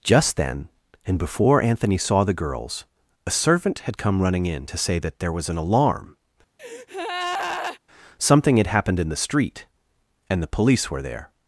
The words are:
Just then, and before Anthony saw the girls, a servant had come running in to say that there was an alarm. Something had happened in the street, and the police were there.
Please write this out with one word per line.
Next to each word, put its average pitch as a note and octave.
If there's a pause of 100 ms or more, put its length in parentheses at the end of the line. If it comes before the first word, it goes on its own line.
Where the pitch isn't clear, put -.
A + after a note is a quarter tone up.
Just C3
then, C#2+ (360)
and F#2
before A#2
Anthony A2
saw G2
the G2
girls, C2 (420)
a -
servant F3
had -
come G2
running F#2
in D2
to -
say -
that D#2+
there F2
was E2
an E2+
alarm. A2 (2000)
Something C#3+
had G#2
happened G2
in D#2+
the D2+
street, - (640)
and F#2
the D#2
police A#2
were C#2
there. A#1+ (140)